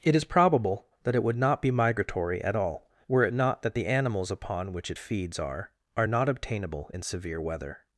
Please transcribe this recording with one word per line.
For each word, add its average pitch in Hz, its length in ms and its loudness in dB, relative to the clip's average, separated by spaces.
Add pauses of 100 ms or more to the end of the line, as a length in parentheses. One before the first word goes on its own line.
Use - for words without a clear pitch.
It 156 120 4
is 156 80 4
probable 131 640 4 (160)
that 120 100 0
it 123 100 2
would 117 140 2
not 131 240 2
be 135 80 2
migratory 110 760 0
at 101 120 0
all 92 340 -2 (180)
were 127 160 4
it 117 120 2
not 127 260 0
that 113 140 -2
the 113 100 -2
animals 107 460 0
upon 95 420 -6
which 87 160 -6
it 85 100 -6
feeds 90 440 -6
are 73 320 -6 (240)
are 110 100 2
not 117 240 2
obtainable 98 640 -4
in 90 120 -8
severe 87 360 -6
weather. 80 440 -6 (140)